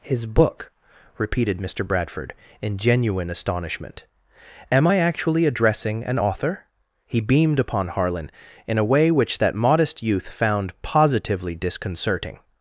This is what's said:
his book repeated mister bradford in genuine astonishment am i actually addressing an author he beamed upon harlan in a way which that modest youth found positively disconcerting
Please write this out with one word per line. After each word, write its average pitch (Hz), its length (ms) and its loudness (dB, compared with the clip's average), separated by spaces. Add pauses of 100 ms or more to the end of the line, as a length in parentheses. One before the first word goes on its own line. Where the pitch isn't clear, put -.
his 117 240 -2
book 113 460 0 (480)
repeated 104 420 -2
mister 95 220 -6
bradford 85 500 -4 (260)
in 104 200 -6
genuine 107 500 0
astonishment 87 760 -6 (680)
am 139 160 6
i 190 140 4
actually 165 460 2
addressing 113 600 0
an 127 160 -2
author 104 480 -2 (400)
he 117 120 0
beamed 143 400 2
upon 98 300 -2
harlan 87 420 -2 (360)
in 113 100 0
a 110 80 2
way 147 260 4
which 135 280 0
that 101 160 2
modest 143 480 2
youth 104 260 -2
found 104 540 -2
positively 104 720 0
disconcerting 90 840 -4 (200)